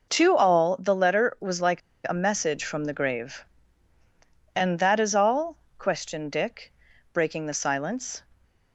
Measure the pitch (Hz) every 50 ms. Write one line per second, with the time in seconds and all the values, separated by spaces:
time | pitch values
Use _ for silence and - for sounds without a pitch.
0 | _ _ - - 330 370 359 - 202 185 175 170 165 170 185 - 190 202 196 190
1 | 185 180 185 208 240 233 - _ - 190 180 170 175 175 175 - _ _ _ _
2 | - - 180 175 180 202 214 - - 160 147 147 - - - 151 151 147 143 -
3 | 143 135 123 117 117 135 - - - _ _ _ _ _ _ _ _ _ _ _
4 | _ _ _ _ _ _ _ _ _ _ _ 185 185 185 175 170 185 190 208 220
5 | 220 208 196 202 202 220 247 285 320 339 - _ _ _ _ - - 196 170 -
6 | - - - 156 151 147 - 151 175 247 _ - - _ _ _ _ _ _ _
7 | _ _ _ 175 160 156 - 165 156 151 147 - - 147 139 139 143 165 233 254
8 | - - - - _ _ _ _ _ _ _ _ _ _